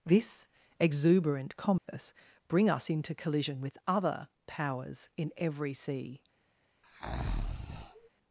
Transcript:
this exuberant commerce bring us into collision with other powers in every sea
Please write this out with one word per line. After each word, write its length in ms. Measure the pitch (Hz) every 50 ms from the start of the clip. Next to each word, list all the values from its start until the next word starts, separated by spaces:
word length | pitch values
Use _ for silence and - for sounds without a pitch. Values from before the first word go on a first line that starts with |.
| _
this 420 | 160 175 220 220 - - - - _ _ _ _ _ _ _
exuberant 760 | 165 165 143 143 143 170 180 190 165 156 143 135 131 - -
commerce 580 | - - 208 190 170 _ - - - - - _ - - - _ _ _
bring 220 | _ 160 180 214 202
us 200 | 156 131 - -
into 260 | 165 156 147 - 151
collision 460 | - - 165 147 151 139 - 143 131
with 160 | 135 135 - - _
other 420 | - 185 208 180 156 - - 147 - _ _ _
powers 640 | - - - 151 143 131 127 131 143 135 - - - _
in 160 | - 160 151 -
every 360 | - 175 160 147 143 147 139 135
sea 480 | - - - 139 131 127 120 131 - _ _ _ _ _ _ _ _ _ _ _ _ _ - - - - - - - 50 50 - - - - - - - - - - - - - 440 480 466 _ _ _ _